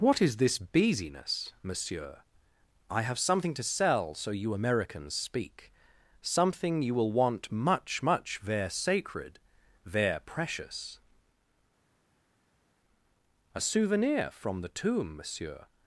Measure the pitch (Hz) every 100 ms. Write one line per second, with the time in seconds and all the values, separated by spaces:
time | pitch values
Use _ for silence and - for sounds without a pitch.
0 | 233 277 170 110 127 - 92 160 226 131
1 | 80 69 - - - _ 95 90 - 85
2 | 71 - _ _ _ _ _ _ _ 104
3 | 117 123 - 185 170 143 - - 196 120
4 | 82 76 - 104 107 101 117 120 95 82
5 | 73 - - 127 98 - - _ _ _
6 | _ _ - - 185 180 180 165 123 123
7 | 110 110 127 113 - 107 143 185 - -
8 | 143 175 - - 101 107 95 - - 196
9 | - - - - _ _ _ _ 101 104
10 | 101 78 - - 165 - - - - -
11 | _ _ _ _ _ _ _ _ _ _
12 | _ _ _ _ _ _ _ _ _ _
13 | _ _ _ _ _ - - 220 208 208
14 | 254 294 71 - 107 95 87 - 202 240
15 | 85 76 - - 82 69 - _